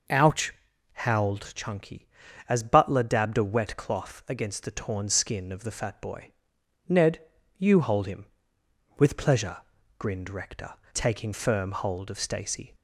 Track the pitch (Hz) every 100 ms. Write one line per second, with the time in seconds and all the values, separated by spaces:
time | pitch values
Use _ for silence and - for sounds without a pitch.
0 | _ 139 151 - - - _ _ _ -
1 | - 110 101 101 - - - 101 - 113
2 | _ _ - - - 123 113 151 - 135
3 | 117 117 107 113 101 113 104 - - 101
4 | - - - 131 107 - - - - 104
5 | 101 - - 107 92 92 110 - 107 -
6 | 98 - - _ _ _ _ _ - 180
7 | 160 165 - _ _ _ 190 196 131 104
8 | 95 92 - _ _ _ _ _ _ -
9 | 143 - - 123 90 - _ _ _ _
10 | 113 92 92 98 - - - - _ -
11 | 123 104 110 101 - 104 95 98 104 90
12 | 95 98 - 95 98 - - _